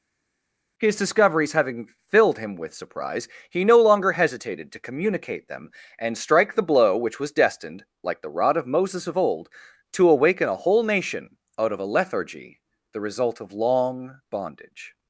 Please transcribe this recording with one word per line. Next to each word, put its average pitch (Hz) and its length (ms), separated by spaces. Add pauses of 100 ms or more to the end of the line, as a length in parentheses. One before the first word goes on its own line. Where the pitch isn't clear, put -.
(800)
His 214 180
discoveries 185 560
having 131 360 (180)
filled 202 300
him 107 180
with 82 200
surprise, 71 520 (220)
he 180 160
no 233 160
longer 202 300
hesitated 120 600
to - 80
communicate 151 720
them 69 220 (260)
and 117 180
strike 170 380
the 220 100
blow 123 340
which 117 220
was 147 120
destined, 98 540 (180)
like 85 180
the 78 80
rod 104 280
of 147 100
Moses 180 400
of 160 100
old, 98 320 (440)
to 175 160
awaken 156 400
a 95 80
whole 208 260
nation 185 540 (200)
out 110 160
of 95 80
a 98 60
lethargy, 90 760 (320)
the 107 80
result 110 380
of 101 140
long 127 720 (100)
bondage. - 640 (160)